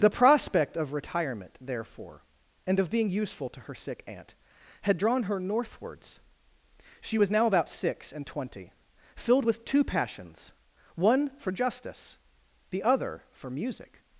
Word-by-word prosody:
The 210 - +9
prospect 250 - +5
of 150 -3 -2
retirement, 140 - -4
therefore, 125 -3 -8 0.4
and 190 +1 +2
of 190 -4 +2
being 225 -3 +1
useful 210 +2 -3
to - - -16
her - - -12
sick - - -8
aunt, - - -13 0.5
had 200 -2 +3
drawn 235 +7 +2
her 200 -1 -1
northwards. 215 +5 -5 0.8
She 220 - 0
was 205 -3 +5
now 215 +3 +5
about 180 -8 +4
six - - -3
and 150 -2 -8
twenty, 125 - -9 0.4
filled 250 +3 +4
with 230 -1 0
two 285 +1 +4
passions - - -4 0.4
one 250 +11 +4
for 190 - -3
justice, 250 +6 -3 0.5
the 190 +1 -4
other 255 +3 +2
for 135 - -12
music. 215 - -7
205 Hz, 150 wpm, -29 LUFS, 155-230 Hz, 0.8 s, The